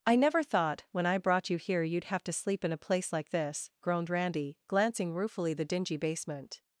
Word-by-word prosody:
"I 230 +1 +6
never 300 +6 +6
thought 165 - +1
when 180 -1 0
I 180 +2 +3
brought 185 0 +2
you 175 - +2
here 170 0 0
you'd 170 +2 -1
have 185 -1 -2
to 175 - -5
sleep 195 +3 -1
in 170 - +1
a 160 - -2
place 185 +2 -1
like 155 -1 -2
this," 150 -3 -2
groaned 175 -1 0
Randy, 175 -5 -1
glancing 200 -3 +2
ruefully 185 -3 -1
the 160 0 -3
dingy 180 +1 -1
basement. 155 -3 -5
175 Hz, 210 wpm, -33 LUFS, 160-190 Hz, -, I